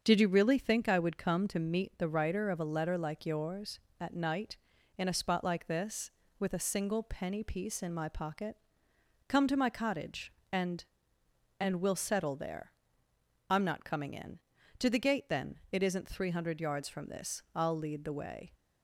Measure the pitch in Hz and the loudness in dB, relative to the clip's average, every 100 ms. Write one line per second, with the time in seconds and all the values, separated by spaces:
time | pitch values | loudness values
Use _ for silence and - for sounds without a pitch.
0 | - 208 208 196 214 269 - 226 220 185 | 8 8 8 8 6 4 4 2 4 2
1 | 170 160 185 170 202 175 165 170 196 - | 2 -2 0 0 0 -2 0 0 -2 -2
2 | 170 156 156 196 208 165 156 156 165 180 | -2 2 0 0 -2 -2 -2 0 0 0
3 | 160 156 165 156 156 196 208 - _ _ | -2 -4 -4 -2 -2 -6 -10 -12 _ _
4 | 175 175 160 165 220 - _ _ _ - | -8 -4 -2 -2 -6 -14 _ _ _ -4
5 | 185 175 - 175 180 170 - 165 214 - | -2 -2 0 0 0 -2 -2 -2 -2 -6
6 | - _ _ _ 196 180 - 202 202 220 | -10 _ _ _ -2 -2 -2 -2 0 -2
7 | 220 - 185 208 220 185 196 - 180 170 | -4 -4 -4 -4 -4 -6 -4 -4 -4 -4
8 | 156 - 156 - 214 - _ _ _ _ | -4 -4 -6 -6 -8 -10 _ _ _ _
9 | _ _ _ 285 277 277 254 - 226 165 | _ _ _ 4 6 4 2 0 -4 -2
10 | - - - _ _ 190 180 175 - _ | -6 -10 -14 _ _ -2 0 -4 -10 _
11 | _ _ _ _ _ _ 190 180 196 180 | _ _ _ _ _ _ 0 2 2 2
12 | - 202 156 139 73 80 - _ _ _ | 0 0 0 -4 -6 -10 -12 _ _ _
13 | _ _ _ _ _ 190 190 156 - 151 | _ _ _ _ _ 2 2 -2 -4 -4
14 | 143 - - 170 _ _ - - 247 226 | -4 -8 -12 -14 _ _ -20 0 2 4
15 | 269 277 - 147 139 - - 190 190 180 | 2 2 0 -4 -4 -12 -4 0 2 0
16 | - - 185 170 165 160 156 143 143 - | -6 -4 -2 0 -2 -2 -2 -2 -6 -10
17 | - - - - _ 170 165 160 156 147 | -10 -10 -8 -8 _ 0 0 0 -2 -4
18 | 151 143 - - 175 - _ _ | -6 -6 -6 -10 -14 -20 _ _